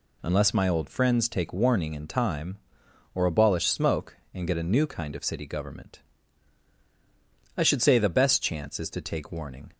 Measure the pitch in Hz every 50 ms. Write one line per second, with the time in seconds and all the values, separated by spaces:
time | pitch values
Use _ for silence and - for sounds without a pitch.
0 | _ _ _ _ - 78 90 98 107 - - 104 95 92 87 80 76 - - -
1 | 127 127 120 120 110 - - 95 85 - - 92 113 127 123 98 80 78 78 73
2 | 76 76 - 123 123 104 78 73 78 90 95 - _ _ _ _ _ _ _ _
3 | _ _ _ 92 90 90 82 110 110 107 92 85 - - - - 147 143 98 80
4 | - - - _ _ _ - 92 87 82 87 82 82 85 101 139 156 143 - -
5 | 80 76 71 - - - - 71 73 69 - 76 71 69 67 - - - - -
6 | _ _ _ _ _ _ _ _ _ _ _ _ _ _ _ _ _ _ _ _
7 | _ _ _ _ _ _ _ _ _ _ _ - 170 - - 123 - 147 131 117
8 | 104 95 82 127 131 135 - - - - 85 73 73 76 - - 82 - - 85
9 | - - 82 80 76 - - 82 78 71 64 67 76 - -